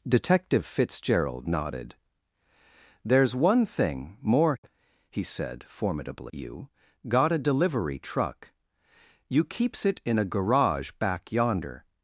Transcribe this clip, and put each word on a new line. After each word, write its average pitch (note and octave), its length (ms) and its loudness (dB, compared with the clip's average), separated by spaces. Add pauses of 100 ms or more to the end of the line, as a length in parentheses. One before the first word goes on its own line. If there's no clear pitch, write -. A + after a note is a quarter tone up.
Detective B2 580 2
Fitzgerald D2+ 800 -2
nodded. D2 500 -4 (1080)
"There's B2 320 4
one G3+ 300 4
thing D#2 560 -2
more," C3+ 360 2 (520)
he F#2+ 140 -4
said B1 440 -8
formidably. C#2 680 -6
"You C#2 360 -12 (380)
got C3 240 2
a E3 60 0
delivery C3 600 0
truck. - 540 -6 (760)
You D3 160 2
keeps - 420 -4
it G3 180 0
in A#2 140 0
a A2 60 2
garage G2 760 0
back F#2 320 -4
yonder. G2 520 -2 (200)